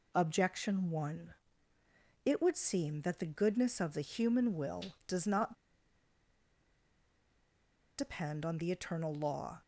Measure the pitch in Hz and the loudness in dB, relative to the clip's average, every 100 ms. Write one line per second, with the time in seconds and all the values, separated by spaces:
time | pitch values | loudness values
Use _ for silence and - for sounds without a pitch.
0 | _ 185 165 156 185 - - 196 180 160 | _ 2 4 4 2 2 -2 0 0 -2
1 | 147 165 165 - _ _ _ _ _ _ | -2 -6 -12 -20 _ _ _ _ _ _
2 | _ _ - 285 349 - - 190 151 151 | _ _ 0 4 2 2 0 0 0 0
3 | 180 170 170 147 214 214 247 - 170 147 | -2 -2 -6 2 2 4 0 0 -2 -2
4 | 147 - 233 240 240 165 139 175 190 - | -6 0 2 4 2 0 -2 -4 -8 -12
5 | - 180 196 196 226 - _ _ _ _ | -4 -2 2 2 0 -6 _ _ _ _
6 | _ _ _ _ _ _ _ _ _ _ | _ _ _ _ _ _ _ _ _ _
7 | _ _ _ _ _ _ _ _ _ - | _ _ _ _ _ _ _ _ _ -10
8 | - - 151 151 165 165 170 180 - 165 | -8 -4 -4 -2 -2 -2 -2 -2 -2 -2
9 | 160 147 147 139 - 170 | -2 -2 -2 -2 -6 -10